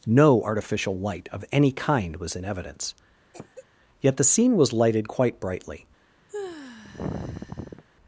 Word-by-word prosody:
"No 130 0 +6
artificial 105 -2 -4
light 95 -2 -8
of 100 +1 -11
any 140 0 +4
kind 120 - -2
was 80 0 -7
in 90 - -10
evidence, 95 -2 -8 1.1
yet 135 -2 +2
the 140 - +1
scene 235 +2 +7
was 140 - +3
lighted 115 -1 +1
quite 125 +1 -2
brightly. - - -10
110 Hz, 120 wpm, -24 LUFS, 100-140 Hz, 1.1 s, scene